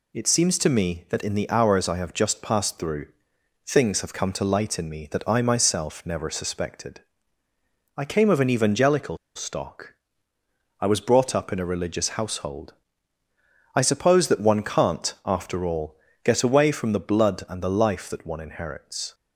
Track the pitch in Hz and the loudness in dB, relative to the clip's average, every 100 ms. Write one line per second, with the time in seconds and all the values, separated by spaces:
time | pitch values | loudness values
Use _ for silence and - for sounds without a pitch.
0 | _ 120 110 - 175 180 175 120 90 85 | _ -6 0 2 2 2 2 2 0 -4
1 | _ 110 104 104 98 113 113 95 90 87 | _ -4 -2 -2 0 2 4 4 0 -4
2 | 87 - 107 - - 107 - - 82 76 | -4 -2 -2 -2 -2 -2 -2 -6 -6 -6
3 | 69 _ _ _ _ _ - - 117 92 | -8 _ _ _ _ _ 0 2 2 -2
4 | - - 95 92 98 98 110 - 82 78 | -6 -4 -4 -2 0 0 -2 -6 -6 -10
5 | 78 98 - 117 120 120 - 90 78 - | -6 -6 0 2 2 2 2 0 -6 -8
6 | 87 82 78 - - - 80 - - - | -6 -6 -6 -6 -8 -6 -8 -8 -16 -16
7 | _ _ _ _ _ _ _ _ _ - | _ _ _ _ _ _ _ _ _ -10
8 | 143 208 214 151 127 120 107 104 135 147 | -2 2 4 4 4 4 2 4 4 2
9 | - 82 _ - - 78 67 - - _ | -4 -12 _ -14 -8 -8 -8 -14 -20 _
10 | _ _ _ _ _ _ _ _ 98 104 | _ _ _ _ _ _ _ _ 0 0
11 | - 127 127 101 - 92 87 90 87 85 | 6 4 6 -4 -4 -6 -4 -4 -4 -4
12 | - - 110 - 76 71 78 _ _ _ | -6 -4 -6 -6 -8 -10 -16 _ _ _
13 | _ _ _ _ _ _ _ - 131 135 | _ _ _ _ _ _ _ 0 0 2
14 | 180 180 160 - 107 107 104 - 117 80 | 6 6 4 2 4 2 0 2 2 0
15 | - - - 92 - 90 90 82 78 _ | -6 -6 -2 -2 -2 -4 -4 -4 -6 _
16 | _ _ - 113 123 139 151 143 117 104 | _ _ 0 2 4 4 4 0 -2 -2
17 | - 104 107 90 - 92 92 98 110 92 | 0 2 2 0 -10 -6 -2 2 0 0
18 | - - 80 80 78 - 82 69 _ - | -8 -12 -8 -10 -10 -10 -10 -10 _ -12
19 | - _ _ | -12 _ _